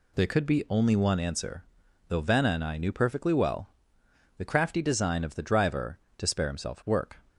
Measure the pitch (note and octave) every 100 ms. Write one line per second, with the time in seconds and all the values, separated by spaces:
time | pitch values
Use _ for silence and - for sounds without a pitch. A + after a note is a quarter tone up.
0 | _ - F#2 D#3 D3 D3 - G#2+ A2+ G#2
1 | G2 F#2 F2 D#2+ - - - _ _ _
2 | _ E2+ D#2 B2 C3 E2 D#2+ D#2 F2 -
3 | B2 C#3 E3+ D#3 D#2+ G1+ F#2+ _ _ _
4 | _ _ _ - F2+ D3+ E3 F3 D3+ A2
5 | F#2+ E2+ D#2+ - D2+ G#2+ F#2+ C#2 A#1+ -
6 | _ - - - D2+ C#2 A#1+ - - G#2
7 | - - _